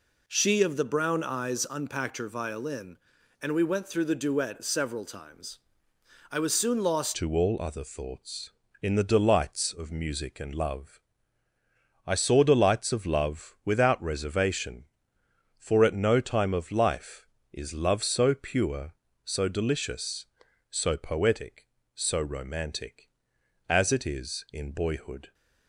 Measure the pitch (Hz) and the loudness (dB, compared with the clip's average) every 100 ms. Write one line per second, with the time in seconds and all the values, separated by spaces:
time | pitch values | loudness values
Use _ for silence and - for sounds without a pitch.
0 | _ _ _ - 196 208 185 143 135 147 | _ _ _ 0 2 4 4 2 0 0
1 | 160 165 131 127 123 123 - 143 143 139 | 0 0 -2 -4 -4 -4 -4 -6 -6 -4
2 | 127 - 113 117 113 107 143 131 95 85 | -6 -6 -10 -6 -6 -6 -8 -8 -10 -18
3 | _ _ _ _ 147 156 165 190 196 165 | _ _ _ _ -2 0 2 0 -2 -4
4 | 160 147 143 139 127 104 - 160 135 113 | -2 0 0 0 -2 -6 -4 -2 -2 -4
5 | 98 98 78 76 - - _ _ _ _ | -8 -14 -16 -16 -16 -16 _ _ _ _
6 | _ - - 147 160 - 226 240 185 156 | _ -20 -8 -4 0 2 2 2 2 2
7 | 143 - 80 80 92 113 82 - 71 - | -2 -4 0 2 2 0 -4 -8 -12 -10
8 | 64 65 - - - _ _ _ 101 104 | -10 -12 -12 -14 -14 _ _ _ 0 0
9 | 98 110 107 98 71 - - 82 78 80 | 4 4 6 4 4 -4 -6 -6 -8 -4
10 | 80 69 67 - 73 76 76 67 67 _ | -4 -4 -8 -8 -8 -4 -4 -4 -12 _
11 | _ _ _ _ _ _ _ _ _ _ | _ _ _ _ _ _ _ _ _ _
12 | - 95 - 127 143 131 98 113 - 120 | -4 -2 4 6 8 8 6 4 0 -4
13 | 92 76 76 76 - _ - 107 127 127 | 0 0 0 -4 -14 _ -2 2 4 2
14 | 82 76 76 92 98 - - 60 67 _ | -2 -4 -2 0 0 0 -8 -12 -20 _
15 | _ _ _ _ _ _ - 110 110 101 | _ _ _ _ _ _ 2 6 6 6
16 | 104 123 - 113 98 92 - 104 113 67 | 2 2 2 0 2 0 -2 2 2 2
17 | - - _ _ _ - 71 78 87 104 | -10 -20 _ _ _ -12 -10 0 0 2
18 | - - 127 139 - 131 85 69 73 _ | 0 2 2 2 -2 0 0 -2 -10 _
19 | _ _ - - 95 95 113 147 - - | _ _ -8 -2 0 0 0 -2 -4 -8
20 | - - - _ _ _ _ - 90 76 | -8 -10 -14 _ _ _ _ -4 -2 -2
21 | - 78 107 110 69 _ _ _ _ - | -4 2 2 2 -6 _ _ _ _ -6
22 | - 85 76 69 65 80 78 - - _ | -2 -2 -2 -6 -6 -6 -6 -8 -12 _
23 | _ _ _ _ _ _ - 90 95 131 | _ _ _ _ _ _ 0 2 4 0
24 | - 69 65 - - 76 71 76 82 78 | -2 -6 -8 -12 -10 -10 -8 -2 -2 -2
25 | - 65 - _ _ _ | -8 -14 -14 _ _ _